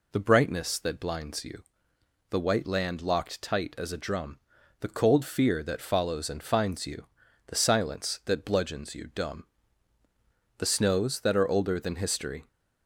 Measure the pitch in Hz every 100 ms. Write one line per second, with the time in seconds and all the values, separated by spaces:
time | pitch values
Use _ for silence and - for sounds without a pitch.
0 | _ 104 101 113 143 90 80 - 85 73
1 | 87 82 76 76 - - _ _ _ _
2 | _ _ _ 95 87 107 - 95 90 85
3 | 87 87 - - - 101 - - 87 87
4 | - 98 73 69 _ _ _ _ - -
5 | 113 110 143 - 131 80 78 78 - 95
6 | 87 80 82 78 - 113 101 90 - -
7 | - _ _ _ - - - 110 82 90
8 | - - - 92 - 98 90 73 73 -
9 | 78 - 82 - - _ _ _ _ _
10 | _ _ _ _ _ _ - - 101 92
11 | 120 135 107 101 98 98 98 90 92 82
12 | 95 - 73 69 - _ _ _